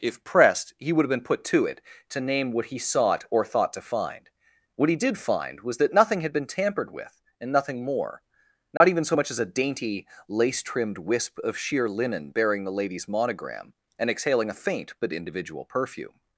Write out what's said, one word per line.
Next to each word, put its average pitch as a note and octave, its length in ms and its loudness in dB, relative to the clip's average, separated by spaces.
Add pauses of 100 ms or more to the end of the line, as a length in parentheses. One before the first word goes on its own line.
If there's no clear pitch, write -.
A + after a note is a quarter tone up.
If A#2 220 -6
pressed, B2+ 560 6
he C#3 120 -4
would D#3 140 4
have C3 60 -4
been B2 120 -2
put - 220 -2
to C#3+ 200 2
it C2+ 140 -6 (300)
to - 100 -6
name C3+ 320 -2
what A2+ 160 0
he - 120 -10
sought G#2 500 2
or A2 160 4
thought - 280 2
to F#2+ 80 -8
find. E2+ 480 -6 (460)
What D3 140 4
he E3+ 60 4
did A3+ 220 0
find D2 440 -2
was A#2 160 -6
that D3 160 4
nothing G3+ 280 6
had D#3 120 -4
been C#3+ 140 -2
tampered F#3+ 440 -4
with - 300 -14 (180)
and B2 120 -8
nothing C3+ 340 0
more A2+ 380 -4 (500)
not E3+ 140 6
even E3+ 160 2
so D#3 140 2
much D3 160 0
as A2+ 80 -6
a A#2 80 0
dainty, C3 580 -4 (240)
lace A2+ 320 0
trimmed G#2+ 380 -4
wisp G#2+ 400 -2
of A2 180 -4
sheer B2 320 -2
linen G2+ 400 -4
bearing G#2 360 0
the F#2+ 80 -4
lady's G2 360 -4
monogram F2+ 640 -4 (240)
and A#2 140 -2
exhaling A2+ 400 0
a G2 40 -8
faint D3 460 -6
but G2+ 100 -2
individual D#2+ 540 -8
perfume. - 540 -8 (180)